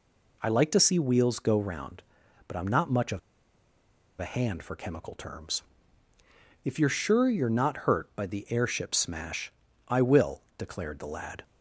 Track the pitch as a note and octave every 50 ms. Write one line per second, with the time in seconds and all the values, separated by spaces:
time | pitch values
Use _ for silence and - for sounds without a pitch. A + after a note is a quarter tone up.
0 | _ _ _ _ _ _ _ _ - A2 A2 A#2 D3+ D3+ - G3 - - F3+ F3
1 | D3 B2+ B2 B2 B2 B2 A#2 - _ A2+ A2 G#2 G2+ G2 F2 D2 C2+ - - -
2 | _ _ _ _ _ _ _ _ _ - - F2 F2 G2 A2+ C#3+ E3+ C#3 C3 B2
3 | A#2+ - G#2 F2+ _ _ _ _ _ _ _ _ _ _ _ _ _ _ _ _
4 | _ _ _ - F2 - - B2 B2+ A2+ F#2+ E2 - - - - - - D#2+ D#2+
5 | - - - - - - C#2+ D#2 D#2 D2+ - - _ _ _ _ _ _ _ _
6 | _ _ _ _ _ _ _ _ - _ _ _ _ C3+ - - D3+ C3+ - -
7 | - - G#3+ A#3+ B3+ C4 A#3 F#3 C3 A2+ A2+ A#2+ C3 D3 C3+ - - - A2 E2
8 | D2+ _ _ - G#2 F2+ G2+ G2+ - - A#2+ A#2 B2 A#2 - - - - - -
9 | - - E2+ D#2 D#2+ E2+ D#2 - - - _ _ _ _ _ _ _ - A#2+ B2+
10 | B2+ B2 C#3 C#3+ F#2+ C#2 C#2 - _ _ _ - F#2+ - - - F2 D2+ D2+ C#2+
11 | - D2 D#2 E2 E2+ D#2+ - - - _ _ _